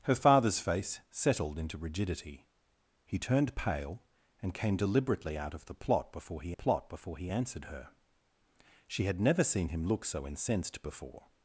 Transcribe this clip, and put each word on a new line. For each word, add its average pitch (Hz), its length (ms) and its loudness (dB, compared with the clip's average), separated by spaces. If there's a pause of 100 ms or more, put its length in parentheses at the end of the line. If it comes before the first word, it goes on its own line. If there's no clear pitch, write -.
Her 135 120 4
father's 131 440 8
face 92 500 -2
settled 78 500 0
into 80 180 -4
rigidity, 80 720 -4 (580)
he - 140 -2
turned 135 360 2
pale, 76 480 -2 (380)
and 92 120 -2
came 101 240 0
deliberately 101 600 0
out 76 160 -6
of 80 120 -12
the - 80 -14
plot - 400 0
before - 280 -10
he 85 140 -6
plot - 380 -2
before - 260 -10
he 90 140 -6
answered 104 360 -4
her. 67 240 -12 (960)
She - 160 -2
had 92 160 0
never 160 240 4
seen 90 240 0
him 82 180 -2
look - 180 0
so 71 220 -6
incensed 80 560 -4
before. - 440 -12 (180)